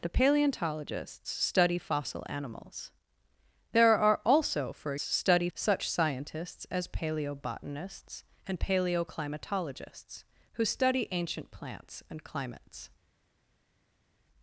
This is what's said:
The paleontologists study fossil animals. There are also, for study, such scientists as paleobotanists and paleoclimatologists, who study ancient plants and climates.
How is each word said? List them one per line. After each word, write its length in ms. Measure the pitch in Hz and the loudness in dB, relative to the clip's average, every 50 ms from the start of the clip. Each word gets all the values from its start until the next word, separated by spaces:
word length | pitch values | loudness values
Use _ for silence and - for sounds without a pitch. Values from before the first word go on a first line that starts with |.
The 80 | - 175 | -6 2
paleontologists 1200 | - - 262 277 294 294 294 294 262 - - 160 151 156 147 - 110 90 76 - - - _ - | 4 6 6 6 6 6 4 2 2 0 -2 -2 -2 -4 -4 -4 -4 -4 -4 -6 -12 -12 _ -10
study 480 | - - - - - 190 175 175 175 | -4 -4 -4 2 4 4 4 4 2
fossil 480 | 175 - - 160 147 147 - - - - | -2 -2 -2 -2 -2 -2 -4 -8 -8 -8
animals. 640 | - 147 143 143 123 113 - - - - - - - _ _ _ _ _ _ _ _ _ _ _ _ _ _ _ _ | -6 -6 -6 -6 -6 -10 -12 -14 -14 -14 -14 -14 -14 _ _ _ _ _ _ _ _ _ _ _ _ _ _ _ _
There 240 | - 226 233 226 220 | 4 6 8 8 8
are 240 | 156 - 214 214 - _ | 6 6 4 4 4 _
also, 480 | 214 269 320 - - - 156 131 123 - | 4 6 6 4 2 -2 -2 -2 -4 -6
for 220 | - - 151 139 147 | -6 -6 -6 -4 -4
study, 480 | - - - - - - 180 170 175 175 - | -4 -4 -4 0 4 4 4 4 4 0 -4
such 360 | - - 220 196 - - - | -2 2 2 2 2 0 -4
scientists 760 | - - 165 156 139 127 143 - - 156 180 - - - - _ | 0 2 2 2 0 -2 -6 -6 -6 -6 -8 -8 -10 -16 -10 _
as 160 | - 180 180 | -4 -4 -4
paleobotanists 1400 | - - - 165 156 156 156 147 143 147 139 - 127 113 - - 147 143 143 170 196 - - _ - - - _ _ _ _ _ | -2 -4 -4 -2 -2 -2 -2 -2 -4 -4 -4 -4 -6 -6 -4 -6 -6 -6 -6 -6 -8 -10 -16 _ -16 -16 -16 _ _ _ _ _
and 120 | - 190 180 | -6 -2 -2
paleoclimatologists, 1600 | - - 190 185 185 180 175 170 170 - - - 151 147 147 151 - - 202 190 175 147 127 - - - - - - _ - - - _ _ _ _ _ _ | 2 2 4 4 4 4 2 0 0 -2 -4 -6 -4 -4 -6 -8 -4 -4 -2 -2 -2 -4 -6 -8 -12 -12 -14 -20 -18 _ -18 -18 -18 _ _ _ _ _ _
who 120 | - 226 | -2 -2
study 420 | - - - 262 262 254 262 214 - | -2 0 2 2 2 2 2 -2 -2
ancient 400 | 185 175 175 165 - 165 - _ | -2 -2 -2 -2 -4 -8 -8 _
plants 500 | - - - 131 113 - - - - - - _ | -14 -12 -10 -10 -10 -10 -12 -16 -18 -18 -14 _
and 140 | 156 156 _ | -12 -12 _
climates. 680 | - - 151 131 120 - - _ - - - - - _ _ _ _ _ _ _ _ _ _ _ _ _ _ _ _ _ _ _ _ _ _ _ _ _ _ _ _ _ _ | -6 -6 -4 -4 -4 -8 -12 _ -18 -18 -18 -18 -18 _ _ _ _ _ _ _ _ _ _ _ _ _ _ _ _ _ _ _ _ _ _ _ _ _ _ _ _ _ _